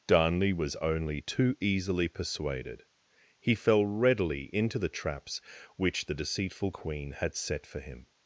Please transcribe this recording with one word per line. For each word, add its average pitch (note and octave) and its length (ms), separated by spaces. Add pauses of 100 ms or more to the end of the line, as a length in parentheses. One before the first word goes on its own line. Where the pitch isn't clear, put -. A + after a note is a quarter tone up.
Darnley F2 460
was D#2 240
only D#2+ 440
too B2+ 380
easily F#2 480
persuaded; C2+ 760 (560)
he A#2 160
fell G#2+ 300
readily G2+ 680
into G#2+ 240
the F2+ 120
traps - 520 (340)
which F#2 300
the D#2 80
deceitful F#2 580
Queen D2 440
had E2 240
set - 320
for - 140
him. B1+ 260 (180)